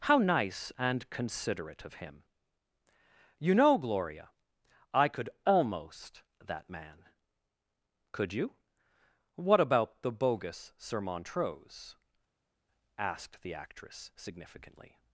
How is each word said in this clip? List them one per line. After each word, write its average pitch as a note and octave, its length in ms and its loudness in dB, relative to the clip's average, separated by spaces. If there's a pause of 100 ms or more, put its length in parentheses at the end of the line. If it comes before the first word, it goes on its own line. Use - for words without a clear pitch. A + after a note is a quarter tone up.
"How D4 120 8
nice D#3+ 600 2
and B2+ 320 0
considerate F#2+ 720 -6
of - 160 -14
him! D2+ 220 -14 (1120)
You E3+ 160 2
know, C4+ 240 8
Gloria, F2+ 520 -2 (680)
I C#3 120 6
could B2 220 -4 (160)
almost A2 800 2 (180)
that D#2+ 260 -8
man." D#2 380 -14 (1040)
"Could F#2+ 220 -2
you? D#3+ 220 -4 (800)
What F#3 260 4
about B2 400 2
the B2 100 -2
bogus G#2+ 640 -4
Sir - 240 -8
Montrose?" F2 920 -6 (1040)
asked F#2+ 420 -6
the F2 140 -8
actress - 600 -16
significantly. - 840 -16 (140)